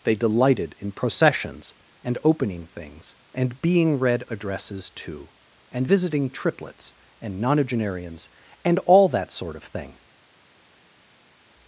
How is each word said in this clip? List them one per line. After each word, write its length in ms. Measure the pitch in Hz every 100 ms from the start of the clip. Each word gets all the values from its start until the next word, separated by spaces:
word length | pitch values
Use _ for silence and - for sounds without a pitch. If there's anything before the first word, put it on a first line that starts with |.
They 120 | -
delighted 600 | 110 113 110 135 113 82 -
in 120 | 101
processions 800 | - 120 - 156 - 85 71 - - _ _
and 140 | 123 120
opening 420 | 160 156 113 87
things 500 | 82 - 76 73 - - _
and 280 | - 127 120
being 380 | 170 175 160 139
read 240 | 127 123 -
addresses 600 | 110 101 95 - 98 -
to, 400 | - - 76 71 _ _ _ _
and 160 | 127
visiting 460 | 131 190 175 147 131
triplets 640 | - 175 - 80 - - _ _ _
and 220 | 113 95
nonagenarians 840 | 123 147 131 117 104 92 87 82 - _ - -
and 160 | - 170
all 300 | - 190 190
that 240 | 117 -
sort 240 | - 85 76
of 60 |
thing. 360 | - - 69 - _ _ _ _ _ _ _ _ _ _ _ _ _ _ _ _